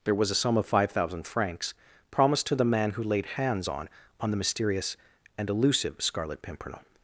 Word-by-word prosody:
There 105 - +2
was 105 -1 +2
a - - -1
sum 120 0 +3
of 105 - +2
five 100 0 +3
thousand 85 -2 -3
francs 100 -7 -3 0.3
promised 140 +2 +4
to 145 - +2
the 130 -2 +3
man 110 -3 +2
who 115 - -4
laid 105 -2 -2
hands 130 -9 -1
on - - -6 0.3
on 115 -2 -1
the 105 - -1
mysterious 100 -1 0 0.4
and 105 -1 -4
elusive 125 +7 +3
Scarlet - - -2
Pimpernel. - - -12
105 Hz, 195 wpm, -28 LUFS, 100-120 Hz, 0.4 s, promised